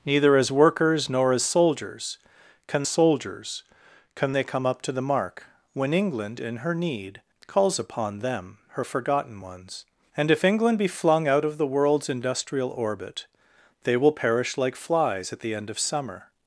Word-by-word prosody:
Neither 145 0 +6
as 135 0 +4
workers 155 0 +4
nor 130 0 +3
as 125 -1 +2
soldiers 170 0 +1 0.5
can 145 -1 -2
soldiers 160 -1 +1 0.5
can 140 -1 -1
they 135 -1 +2
come 130 0 -4
up 130 0 -1
to - - -3
the 130 -2 -4
mark 130 -10 -3 0.3
when 135 +2 -2
England, 125 - -2
in 115 +1 -7
her 170 +6 -3
need, 120 - -6 0.3
calls 195 -1 +2
upon 105 -3 -6
them, 105 -5 -6
her 130 - -5
forgotten 135 -5 -3
ones; 90 0 -14 0.3
and 150 +1 0
if 155 - +4
England 220 +4 +4
be 200 -2 +1
flung 160 -4 +2
out 140 +2 +3
of 150 0 -3
the 155 -1 0
world's 145 +2 +1
industrial 130 0 -3
orbit, 105 -4 -6 0.6
they 120 - +2
will 150 +4 +5
perish 120 -3 -1
like 130 -1 -1
flies 150 - -1
at - - -11
the 115 -2 -5
end 105 +1 -8
of 110 - -7
summer. 145 -6 -3
135 Hz, 170 wpm, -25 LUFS, 120-155 Hz, 0.6 s, Neither